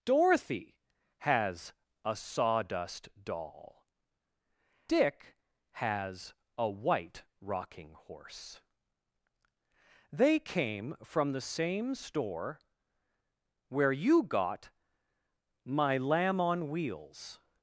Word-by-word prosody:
"Dorothy 320 - +4 0.4
has 90 -7 +1 0.3
a - - -1
Sawdust 110 -6 -1
Doll, 85 -4 -10 1.0
Dick - - +2 0.4
has 95 -3 -4 0.2
a 115 -2 +1
White 100 0 -1 0.2
Rocking 75 +1 -8
Horse. - - -14 1.5
They 295 +6 +6
came 140 - -3
from 145 -3 0
the 135 - -3
same 190 - -1
store 255 - -5 1.1
where 135 +1 +4
you 280 - +6
got - - -2 0.9
my 140 0 +2
Lamb 165 +8 +2
on 175 -2 +1
Wheels!" 160 +2 -7
145 Hz, 80 wpm, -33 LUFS, -, 1.5 s, They